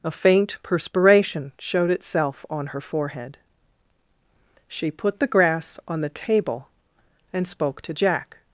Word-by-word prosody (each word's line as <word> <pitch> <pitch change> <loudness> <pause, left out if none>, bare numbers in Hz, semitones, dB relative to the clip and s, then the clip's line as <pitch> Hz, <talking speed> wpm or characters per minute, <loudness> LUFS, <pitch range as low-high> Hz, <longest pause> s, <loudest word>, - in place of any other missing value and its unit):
A 160 - -4
faint 190 +4 +3
perspiration 180 -3 +4
showed 175 -1 0
itself 155 -6 -2
on 150 -2 -6
her 140 0 -8
forehead. 145 -4 -6 1.3
She 160 -1 -5
put 200 +6 -3
the 280 - +2
grass 165 -5 +3
on 165 -2 -4
the 150 - -3
table, 215 +7 -2 0.6
and 185 -1 -2
spoke 150 -7 -3
to 165 - -8
Jack. 185 +3 -1
165 Hz, 135 wpm, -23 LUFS, 150-190 Hz, 1.3 s, perspiration